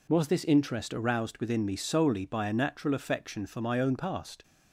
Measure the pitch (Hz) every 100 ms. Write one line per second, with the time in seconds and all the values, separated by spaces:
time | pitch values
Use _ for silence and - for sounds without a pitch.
0 | - 160 151 175 - 147 139 117 - 123
1 | 113 117 113 - 113 117 101 98 - 156
2 | 156 101 95 113 104 110 147 - 156 131
3 | - 135 - 113 95 - 117 123 135 131
4 | 190 120 - - - _ _